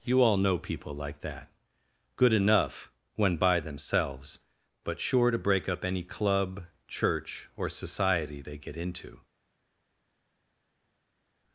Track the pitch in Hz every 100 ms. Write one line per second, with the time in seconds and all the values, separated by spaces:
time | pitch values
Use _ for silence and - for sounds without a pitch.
0 | 120 127 120 98 98 87 - 82 78 71
1 | 73 73 78 69 71 _ _ _ _ _
2 | _ - 127 110 98 107 71 - - _
3 | _ - 98 82 92 90 80 71 - 98
4 | 78 67 69 - _ _ _ _ - 85
5 | - 127 120 117 95 95 92 87 95 92
6 | 87 - 101 98 95 92 85 _ _ -
7 | 101 80 - - - - 90 - 87 -
8 | 95 87 76 71 71 76 78 76 90 87
9 | 65 58 _ _ _ _ _ _ _ _
10 | _ _ _ _ _ _ _ _ _ _
11 | _ _ _ _ _